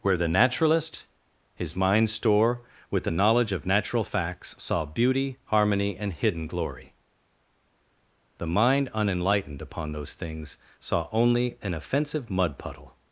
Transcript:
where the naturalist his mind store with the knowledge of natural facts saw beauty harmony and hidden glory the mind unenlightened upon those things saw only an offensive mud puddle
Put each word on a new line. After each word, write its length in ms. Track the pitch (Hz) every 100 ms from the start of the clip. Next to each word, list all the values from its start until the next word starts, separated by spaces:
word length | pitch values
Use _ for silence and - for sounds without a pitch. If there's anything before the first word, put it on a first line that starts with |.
where 160 | 98 90
the 100 | 82
naturalist 760 | 90 123 - 160 160 156 - - _ _ _ _
his 200 | _ 87
mind 340 | 92 95 107 110
store 520 | - 113 104 113 123 - - _
with 140 | 98
the 80 | 101
knowledge 420 | 85 104 120 110
of 140 | 92 87
natural 380 | 98 - 120
facts 520 | - 101 87 87 - -
saw 280 | - 92 76
beauty 520 | 78 127 131 135 123 _
harmony 500 | 107 104 101 101 98
and 160 | 101
hidden 340 | 85 113 82 80
glory 460 | 90 78 65 65 _ _ _ _ _ _ _ _ _ _ _ _ _ _ _
the 80 | 82
mind 420 | 90 117 139 139
unenlightened 680 | 110 104 90 90 104 73 69
upon 320 | 71 - 78
those 220 | 76 73
things 420 | - 82 80 76 - _ _
saw 280 | - 92 78
only 460 | 110 120 120 123 120
an 100 | 101
offensive 560 | 80 - 139 151 151 120
mud 300 | 92 90 71
puddle 380 | 76 73 69 _ _